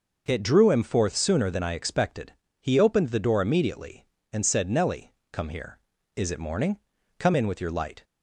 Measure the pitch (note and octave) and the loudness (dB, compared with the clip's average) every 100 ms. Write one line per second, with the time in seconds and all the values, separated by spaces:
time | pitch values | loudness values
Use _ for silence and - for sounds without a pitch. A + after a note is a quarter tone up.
0 | _ _ - B2 G#2 E3 A3 C3 A2 B2+ | _ _ -4 -2 4 6 6 4 2 2
1 | G#2 - - F3+ G2 F2+ F2 E2+ - - | 2 0 0 2 0 -2 -4 -4 -4 -2
2 | A2 - - _ _ _ - C3 G#3+ G#3+ | -4 -6 -16 _ _ _ 0 4 4 2
3 | D3 A2+ A#2 A2 F#2+ E3 B2+ C#2 - - | 0 0 0 0 2 0 -2 -6 -16 -18
4 | _ _ _ G#2+ G2+ A2+ F2+ C3 E3+ D2 | _ _ _ -4 -2 -2 0 0 0 -4
5 | - _ _ - D2+ D#2 - - _ _ | -12 _ _ -8 -8 -8 -12 -18 _ _
6 | _ - F2+ D#2+ D#2 E2 E3+ G3+ _ _ | _ -6 -6 -4 -6 -4 -4 -4 _ _
7 | _ _ F3+ E3 A2 F2+ F2 E2 D#2 - | _ _ 0 2 0 -4 -4 -4 -6 -10
8 | _ _ | _ _